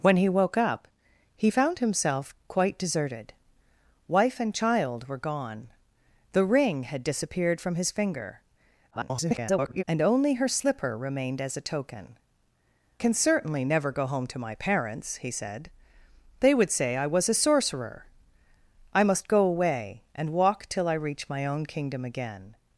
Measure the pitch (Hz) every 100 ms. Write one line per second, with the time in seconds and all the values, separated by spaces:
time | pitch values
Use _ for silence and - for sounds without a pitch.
0 | 196 185 196 185 185 226 226 113 _ _
1 | _ _ _ _ 214 254 294 359 233 196
2 | 151 135 143 - _ - 180 - 180 165
3 | 147 113 110 _ _ _ _ _ _ _
4 | - 175 240 247 226 - 226 233 135 120
5 | 127 131 156 151 120 107 120 _ _ _
6 | _ _ _ 185 190 262 269 143 123 143
7 | 139 139 156 - 175 165 185 170 180 -
8 | 202 143 98 - _ _ _ _ _ -
9 | 120 131 165 - 113 - 139 - 185 160
10 | 165 254 285 247 262 - 277 269 131 110
11 | 135 139 127 135 135 143 - 156 131 113
12 | 80 117 _ _ _ _ _ _ _ _
13 | 233 220 311 320 156 147 131 160 143 131
14 | 131 139 127 127 113 107 190 196 113 120
15 | - - 127 - 104 107 160 - - -
16 | - - - _ 262 277 175 - 127 127
17 | 147 175 175 220 302 294 - 135 113 -
18 | - _ _ _ _ _ _ _ - 190
19 | 208 190 - 214 190 170 175 131 101 104
20 | _ - 156 165 190 208 - - 175 160
21 | 151 143 - 139 139 147 151 160 139 131
22 | 127 120 120 98 98 - _